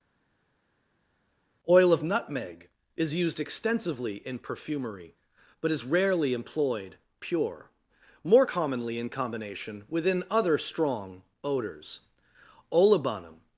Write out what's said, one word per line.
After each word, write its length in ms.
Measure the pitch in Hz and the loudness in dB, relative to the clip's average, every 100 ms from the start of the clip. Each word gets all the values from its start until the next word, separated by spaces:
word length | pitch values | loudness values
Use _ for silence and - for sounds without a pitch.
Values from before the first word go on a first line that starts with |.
| _ _ _ _ _ _ _ _ _ _ _ _ _ _ _ _ - | _ _ _ _ _ _ _ _ _ _ _ _ _ _ _ _ 6
Oil 240 | 180 180 | 8 8
of 80 | 165 | 4
nutmeg 680 | 160 214 - 139 92 85 - _ _ - | 2 -2 -2 -8 -8 -14 -20 _ _ -4
is 180 | 160 | -2
used 260 | 160 170 147 | 0 0 -2
extensively 760 | 151 - 220 226 - 123 120 101 135 | -2 -2 0 0 -2 -2 -6 -8 -10
in 140 | 123 | -10
perfumery, 720 | - 120 - 147 120 98 82 _ _ _ _ _ | -10 -10 -6 -6 -6 -10 -18 _ _ _ _ _
but 80 | 160 | -2
is 160 | 156 123 | -2 0
rarely 480 | 170 196 180 143 | 2 2 2 0
employed 640 | 120 117 - 139 113 95 - _ _ | -2 -4 -2 -2 -2 -8 -16 _ _
pure, 500 | - 170 117 78 - _ _ _ _ _ | -6 -2 -2 -6 -18 _ _ _ _ _
more 240 | 156 233 | 4 6
commonly 520 | 262 180 151 127 117 117 | 6 0 -2 -2 -4 -6
in 120 | 120 | -6
combination 760 | 135 123 113 104 98 - 104 104 | -4 -4 -6 -8 -10 -10 -12 -6
within 340 | 165 165 180 - | -2 0 -2 0
other 260 | 220 185 151 | 0 2 0
strong 680 | - - 151 117 95 92 _ _ | 0 0 0 -2 -8 -14 _ _
odors. 560 | 143 135 104 76 78 - _ _ _ _ - - _ | -4 -4 -4 -10 -12 -12 _ _ _ _ -20 -20 _
OLIBANUM. 680 | 165 202 190 127 101 85 80 _ | 4 6 6 2 -6 -12 -20 _